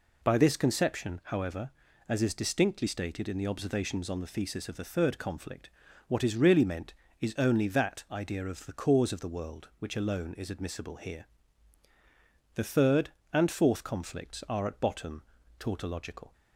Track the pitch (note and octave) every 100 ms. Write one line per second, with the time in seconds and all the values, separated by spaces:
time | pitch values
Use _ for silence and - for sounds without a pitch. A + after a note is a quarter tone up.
0 | _ _ - A#2 D3 - C3+ - F3 -
1 | G2 F2 - G2+ F#2 F2 B2+ _ _ _
2 | - A2 G#2+ - A2 - G3 F#3+ A2+ -
3 | F2 E2 G#2 F#2+ G2 G2 G2+ G#2 F#2+ F#2+
4 | F2 F#2 F2+ - G2 F#2+ - F2+ F2 F3
5 | D#3+ - - E2 - F2+ - _ - -
6 | _ A#2+ A#2+ A2 D#3+ F3+ G2+ E2+ E2 -
7 | _ _ A2+ B2+ B2+ A#2 G#2 G#2 G2+ -
8 | - G#2 G2+ G2 F#2 F2 - - - C3+
9 | A#2+ G2+ F2+ E2+ D#2+ D#2+ - _ G#2 G#2+
10 | G#2 G2 E2 F2+ F#2 F#2+ F#2+ - E2 D#2+
11 | F#2+ E2 - _ _ _ _ _ _ _
12 | _ _ _ _ _ - A2 - C3+ C#3+
13 | D#3+ _ _ D3 E3+ - D3+ - - G2+
14 | E2+ - - - - A2 G2+ - G#2+ -
15 | E2 D#2 _ _ _ _ - F#2+ F2+ E2+
16 | - - - _ _